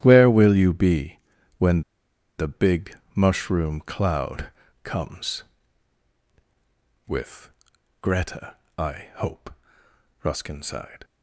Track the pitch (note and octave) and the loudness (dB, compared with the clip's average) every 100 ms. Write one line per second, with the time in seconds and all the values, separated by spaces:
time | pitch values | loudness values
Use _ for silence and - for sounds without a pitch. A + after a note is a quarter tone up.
0 | B2+ B2+ B2 A2 G#2 G2 F#2 F2 F#2 D#2+ | 8 8 8 6 6 6 2 2 2 0
1 | C#2 - _ _ _ _ F2+ F2 - _ | -4 -16 _ _ _ _ 0 0 -2 _
2 | _ _ _ - D#2 - G2 E2+ F#2+ - | _ _ _ -8 -8 -2 0 0 -4 -20
3 | _ - F#2+ F2+ - F2+ D#2+ D2+ - - | _ 0 0 0 -4 -4 -2 -8 -12 -4
4 | G2 D2+ C2+ - - _ _ _ - E3+ | -4 -2 -6 -10 -14 _ _ _ -10 -8
5 | D#3 - - - - _ _ _ _ _ | -8 -12 -12 -12 -18 _ _ _ _ _
6 | _ _ _ _ _ _ _ _ _ _ | _ _ _ _ _ _ _ _ _ _
7 | - C#2+ - - - _ _ _ _ _ | -10 -10 -10 -18 -20 _ _ _ _ _
8 | F#2+ F#2 - - - _ _ - D#2 C2+ | -4 -2 -4 -10 -20 _ _ -10 -8 -10
9 | - - - - - - _ _ _ _ | -20 -10 -10 -10 -20 -20 _ _ _ _
10 | _ _ D#2 - - D2 - C#2+ - - | _ _ -8 -8 -12 -14 -12 -14 -16 -20
11 | - _ | -20 _